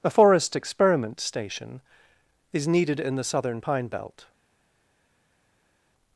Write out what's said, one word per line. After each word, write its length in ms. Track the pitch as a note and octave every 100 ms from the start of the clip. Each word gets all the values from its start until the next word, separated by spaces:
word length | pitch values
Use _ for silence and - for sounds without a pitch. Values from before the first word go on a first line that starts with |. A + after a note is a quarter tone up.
A 60 | E3+
forest 480 | - G#3 F3+ -
experiment 640 | C#3+ - - G3 D#3+ A2 B2
station 640 | - B2+ G2+ - A2+ B2+ _ _ _ _ _ _ _
is 160 | D#3+ C#3+
needed 320 | F3 D#3+ C#3+
in 160 | C3 C3
the 80 |
southern 360 | B2 C#3+ B2+ A#2
pine 280 | D3+ C3+ A#2+
belt. 400 | G2+ G#2 - - _ _ _ _ _ _ _ _ _ _ _ _ _ _ _ _ _ _